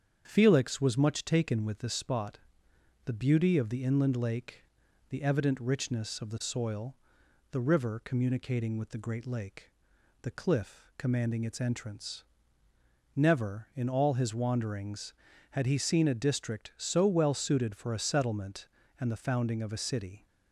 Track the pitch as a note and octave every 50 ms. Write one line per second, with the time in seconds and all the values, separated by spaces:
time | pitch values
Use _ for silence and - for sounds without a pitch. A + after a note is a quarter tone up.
0 | _ _ _ _ _ - - G3+ G#3+ A3 F3 C3+ B2 - - - C3+ C3+ G#2+ C3
1 | C#3+ D3+ - - - - D#3+ E3 D#3+ - B2+ A2 G#2+ G#2+ G#2 - - A2+ - -
2 | - - C3+ A#2 G#2 G#2+ - - _ - _ _ _ _ _ _ _ _ _ _
3 | _ - A#2 G#2 B2+ C3+ D3+ D#3+ E3+ F#3 F3+ D3+ A#2+ G#2+ A#2+ B2+ C3 B2+ C#3 C#3
4 | C#3 C3+ B2+ B2 A#2+ A#2 A2+ B2 - - - - _ _ _ _ _ _ _ _
5 | _ _ C3+ C3+ C#3+ C#3+ C#3+ C#3+ C#3+ C#3+ C3+ B2+ A#2+ B2 C#3 C3+ - - B2+ A#2
6 | G#2+ - - - A#2+ G#2+ A2 A2 - - - B2+ A#2 A2+ G#2+ G#2 A2 C3 - _
7 | _ _ _ _ _ _ _ _ _ _ - C3 A#2+ C3+ E3+ D#3+ B2 A2+ G#2+ A2+
8 | _ - C3 B2 B2 B2 B2+ B2 - - B2+ A#2+ A#2 A2+ A2 A2 A2 - - A#2
9 | G#2 A#2+ A2+ A#2+ - B2 B2 A#2 G2+ F#2+ _ - - _ _ _ _ _ _ _
10 | _ _ _ _ - A#2+ - - - F#3+ E3 A2+ F#2+ - - - - _ _ -
11 | - B2+ B2 B2 A#2 A#2 A#2 A2+ A2+ A2+ - - B2+ A#2+ A#2+ - - A2+ G2+ -
12 | - - - - _ _ _ _ _ _ _ _ _ _ _ _ _ _ _ _
13 | _ _ _ C3+ D3 D#3+ E3+ B2+ A2 G2+ G2 A2 A2+ _ _ C3 A#2+ B2+ C3 C3
14 | C#3+ D3 C3 B2 B2+ A2+ G#2+ A#2 A#2+ B2 B2 B2 A2+ G#2+ G#2 G2+ G2+ G#2 G#2 -
15 | - - _ _ _ - - - - _ - C#3+ B2+ B2 C#3+ B2+ - - F3 E3
16 | D#3+ D3+ B2+ A2+ C#3 C#3+ C3+ - - - A2+ G#2+ _ - _ - - - - E3+
17 | F#3 G#3 F#3 E3 D#3 D3 C3+ - - - D3+ C3 A#2+ A2 G2+ - - A#2+ A#2 G#2
18 | - - - D3 B2+ A#2+ A2 G#2 G2 G2 G2 - - _ _ _ _ _ _ -
19 | C3+ A#2+ A2+ - - C#3 B2+ B2 A#2+ A2+ A#2 A2+ A2+ G#2 A2+ G#2+ - - C#3 A#2+
20 | G#2 F2+ F#2+ - _ _ _ _ _ _